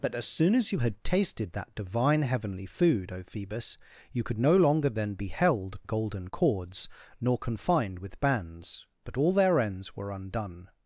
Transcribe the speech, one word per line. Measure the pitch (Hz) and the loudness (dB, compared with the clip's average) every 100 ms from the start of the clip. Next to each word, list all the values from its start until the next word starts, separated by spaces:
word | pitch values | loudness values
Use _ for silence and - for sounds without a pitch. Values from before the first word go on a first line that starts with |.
But | 127 | -2
as | 117 - | -2 -2
soon | - 165 | 2 4
as | 247 214 | 4 2
you | 170 | 2
had | 120 - | 0 0
tasted | - 185 208 - 101 | 2 2 2 -2 -6
that | 101 - | -6 -8
divine | - 95 113 135 151 | -8 -4 0 2 2
heavenly | 139 123 104 92 | 2 -2 -2 -6
food, | 95 - 170 113 90 | -10 0 2 2 -2
O | 92 | -8
Phoebus, | 90 110 98 110 - - - - - | -8 -10 -6 -6 -6 -10 -16 -20 -8
you | 123 | -6
could | - 107 | -2 2
no | 131 | 4
longer | 190 156 156 143 | 6 6 4 2
then | 107 107 | 0 -2
be | 95 101 | -4 -6
held | - 175 117 95 - | 2 2 2 -2 -10
golden | - 110 110 95 90 | -4 -2 -2 -4 -8
cords | - 165 98 90 - - - - - | 2 2 2 -4 -8 -8 -12 -20 -2
nor | 120 123 | 0 0
confined | - 110 - 170 101 90 | -2 -2 2 2 2 -6
with | 95 - | -10 -2
bands, | 139 123 85 85 85 - - _ | 0 0 -2 -10 -12 -14 -18 _
but | - 123 | -8 0
all | 160 | 2
their | 190 190 160 | 4 4 4
ends | 107 92 98 - | 2 -2 -8 -8
were | 101 | -6
undone. | 98 95 113 104 87 87 _ | -6 -4 -4 -6 -10 -16 _